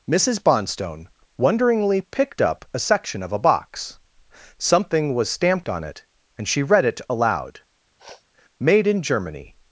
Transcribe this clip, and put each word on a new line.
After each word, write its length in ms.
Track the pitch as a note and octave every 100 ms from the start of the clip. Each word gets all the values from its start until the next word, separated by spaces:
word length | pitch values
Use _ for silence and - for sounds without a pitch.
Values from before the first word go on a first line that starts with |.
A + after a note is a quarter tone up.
| -
Missus 320 | F3 B3+ G#3+
Bonstone 640 | F3 A#2+ G2 - F#2 D#2+ E2+ _ _ -
wonderingly 640 | C3 A3+ B3 A3+ G3+ G3
picked 400 | - - C4+ -
up 240 | F#2+ D#2 -
a 60 | B2
section 420 | - G#3 - G#2
of 100 | F2+
a 60 | G#2+
box. 640 | D#3 G#2 - - - - _ _ _ - - _
Something 560 | - F3 - D#3+ D3+
was 160 | A#2+ A2
stamped 400 | - F3+ F#3 F3
on 140 | F2+
it, 240 | D#2 - _ _ _ -
and 80 | G#2+
she 160 | C#3+
read 220 | C#3 G3+
it 160 | B2+ - -
aloud, 520 | A#2 A#2 F2 C2 - _ _ _ _ - - _ _ _ _
"Made 300 | C3+ G#3 G3+
in 140 | G3+
Germany." 520 | D3+ A#2 F2 D2 C#2 _ _